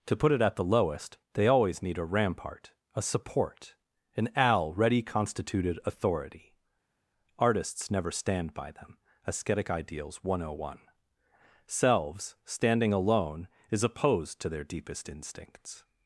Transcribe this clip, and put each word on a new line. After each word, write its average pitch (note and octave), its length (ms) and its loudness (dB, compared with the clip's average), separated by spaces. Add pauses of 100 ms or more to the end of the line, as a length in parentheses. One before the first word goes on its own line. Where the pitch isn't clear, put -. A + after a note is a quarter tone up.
To - 80 2
put D3+ 160 4
it C3 100 4
at G#2 140 4
the - 80 -2
lowest, F2+ 540 0 (160)
they G#2 140 4
always A2+ 340 4
need F2+ 160 -4
a E2+ 80 -4
rampart, F2+ 680 -2 (220)
a - 80 -2
support, - 720 -4 (420)
an A2+ 180 0
al G#2+ 380 2
ready A2+ 300 2
constituted F#2 800 -2
authority: - 720 -4 (840)
artists A2+ 520 0
never F2 220 0
stand F2 400 -2
by C#2 180 -10
them - 280 -20 (280)
ASCETIC - 440 -2
IDEALS D#2 560 -6
one F#2 160 0
hundred D#2 140 -6
one D2+ 280 -8 (840)
selves, G2 680 0 (100)
standing A#2 480 2
alone F2+ 560 0 (200)
is G#2+ 140 0
opposed A2+ 560 0
to - 80 -6
their D#2 160 -4
deepest - 460 -10
instincts. - 760 -16 (220)